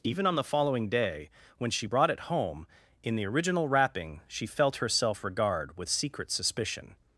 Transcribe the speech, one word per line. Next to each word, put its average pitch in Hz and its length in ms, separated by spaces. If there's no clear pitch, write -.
Even 175 220
on 180 100
the 143 80
following 135 460
day, 92 400
when 120 100
she - 160
brought 131 280
it - 100
home, 95 460
in 113 140
the 107 80
original 165 420
wrapping, 92 600
she - 200
felt 139 300
herself 113 460
regard 92 540
with 90 120
secret - 420
suspicion. - 640